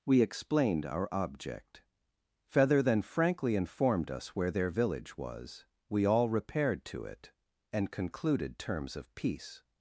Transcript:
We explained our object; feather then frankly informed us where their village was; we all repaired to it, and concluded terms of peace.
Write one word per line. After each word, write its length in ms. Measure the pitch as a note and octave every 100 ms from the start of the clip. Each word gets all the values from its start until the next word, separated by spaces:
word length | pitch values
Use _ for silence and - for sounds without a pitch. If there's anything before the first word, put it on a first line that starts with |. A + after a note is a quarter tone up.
We 160 | - C3
explained 640 | G#2+ - - D3+ B2+ D#2+
our 220 | D2 D#2+ F#2+
object; 720 | G2 E2+ C#2 C#2 G#1+ _ - _ _ _ _ _ _ _
feather 340 | C#3+ C3+ C#3+
then 220 | B2 A2
frankly 520 | - - E3 F3 B2+
informed 560 | G#2 F2 - C3+ G2 D2+
us 180 | B1+ -
where 220 | - F2+
their 200 | F2+ F2+
village 480 | F2 A#2 C#2 - -
was; 480 | B1+ A#1 A#1+ - _ _ _
we 160 | G#2
all 240 | G2 A2 A#2+
repaired 560 | A2 - D#3 C#3+ F2+
to 200 | - B1
it, 260 | G#1+ G1+ - _ _ _ _
and 180 | G#2+ G2
concluded 680 | - F2+ - D#3+ C3 C#2 A#1+
terms 360 | - E2+ C2+
of 180 | C#2+ -
peace. 480 | - A#2 D2 - - _ _